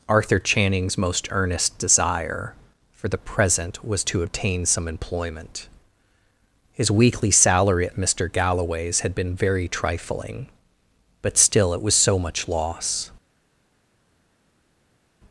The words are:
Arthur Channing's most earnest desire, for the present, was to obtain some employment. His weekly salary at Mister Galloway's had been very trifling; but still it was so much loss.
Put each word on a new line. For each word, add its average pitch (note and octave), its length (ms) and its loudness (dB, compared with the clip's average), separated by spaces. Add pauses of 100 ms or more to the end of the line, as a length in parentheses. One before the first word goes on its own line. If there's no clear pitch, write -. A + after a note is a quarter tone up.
Arthur G#2+ 300 4
Channing's G2 580 0
most F2+ 340 -2
earnest F2+ 460 -2
desire, F2 760 0 (440)
for - 100 -8
the G2 100 -2
present, - 680 0
was G#2 200 -4
to F#2 200 -2
obtain F2+ 440 -2
some E2+ 220 0
employment. E2 800 -8 (1040)
His A2+ 180 -2
weekly A2 400 4
salary F#2 540 4
at - 120 -8
Mister F#2 320 -2
Galloway's F2 720 -2
had F#2 140 -2
been F#2 200 -2
very F#2+ 320 0
trifling; - 800 -4 (760)
but - 160 0
still F#2+ 360 4
it - 100 -4
was G#2 120 0
so G2 220 4
much E2+ 300 -4
loss. - 640 -4 (2250)